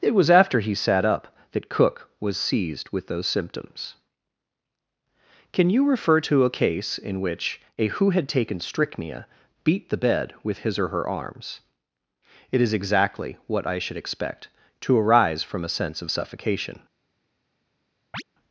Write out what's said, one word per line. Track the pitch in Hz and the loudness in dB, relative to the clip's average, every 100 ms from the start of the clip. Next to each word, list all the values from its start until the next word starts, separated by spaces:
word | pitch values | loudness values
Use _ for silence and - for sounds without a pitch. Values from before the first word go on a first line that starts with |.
It | - | 4
was | 220 156 | 4 6
after | 175 190 120 | 6 6 2
he | 104 | 0
sat | 98 - 95 | -2 2 2
up | 107 90 - _ _ | 2 0 -6 _ _
that | 107 - | -6 -4
Cook | - 120 - - _ | 2 2 2 -20 _
was | 104 95 | -4 -4
seized | - 120 85 73 - | -2 0 -2 -6 -6
with | 98 - | -6 -4
those | 87 - | -6 -2
symptoms. | 101 87 - - - - - _ _ _ _ _ _ _ _ _ _ _ _ _ _ _ | -2 -4 -10 -12 -14 -16 -16 _ _ _ _ _ _ _ _ _ _ _ _ _ _ _
Can | - 175 | 2 4
you | 226 | 4
refer | 285 254 - 156 | 2 2 4 2
to | - 143 | 4 2
a | 123 | 2
case | - 104 82 - - | 2 0 0 -6 -8
in | 107 95 | -6 -4
which | 92 85 - - _ - | -4 -4 -6 -8 _ -2
a | 107 | -2
who | - 196 | 2 2
had | 180 139 | 2 0
taken | 135 113 92 | -2 -2 -6
strychnia | - - 151 - 82 60 - _ _ _ | -6 -2 -2 -2 -8 -8 -12 _ _ _
beat | - 196 _ | 0 0 _
the | 92 | -2
bed | 120 87 65 - | 2 0 -2 -6
with | 110 98 | -6 -4
his | 113 101 | -4 -2
or | 90 | -2
her | 92 - | -2 -2
arms? | 92 67 - - - _ _ _ _ _ _ _ - _ | -4 -8 -12 -16 -16 _ _ _ _ _ _ _ -20 _
It | 131 | 0
is | 120 | 2
exactly | 104 98 98 98 - 71 - - | 0 2 2 2 -2 -10 -10 -6
what | 104 - | -4 -2
I | 90 | -6
should | - 85 | -6 -10
expect | - - 78 - - _ _ _ | -10 -8 -8 -8 -18 _ _ _
to | - 120 | 2 2
arise | 107 117 92 80 | 6 4 4 -2
from | - 95 | -6 -6
a | 85 | -6
sense | - 85 78 | -4 -6 -6
of | 82 | -8
suffocation. | - - - 113 98 - - _ _ _ _ _ _ _ _ _ _ _ _ _ - - _ _ | -6 -8 -6 -4 -4 -6 -12 _ _ _ _ _ _ _ _ _ _ _ _ _ -18 -18 _ _